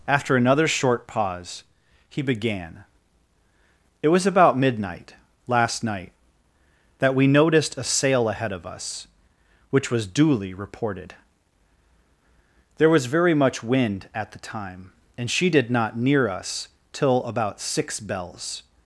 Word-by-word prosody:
After 140 -1 +2
another 135 +6 +4
short 125 -5 +1
pause, 90 -5 -5 0.5
he - - -6
began: 105 - -4 1.2
"It 150 - +3
was 185 +4 +4
about 185 -7 +6
midnight, 110 -10 -2 0.3
last 120 -1 +1
night, 100 -5 -6 0.9
that 135 0 +2
we 135 +1 +5
noticed 155 +1 +4
a 130 - -7
sail 130 -3 +2
ahead 110 +1 -5
of 90 -3 -10
us, 90 - -9 0.6
which 135 0 +1
was 115 -3 -2
duly 110 - +1
reported. 100 0 -9 1.6
There 155 +1 +6
was 160 -5 +4
very 165 +7 +3
much 130 -4 +1
wind 115 -5 -1
at - - -7
the - - -18
time, 95 -4 -12 0.3
and 120 -1 -6
she 180 +11 +2
did 140 -8 +3
not 120 -1 -1
near 130 0 +2
us 90 - -6 0.3
till 125 -3 +1
about 110 -4 -4
six - - -3
bells. - - -8
120 Hz, 135 wpm, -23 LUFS, 105-140 Hz, 1.6 s, about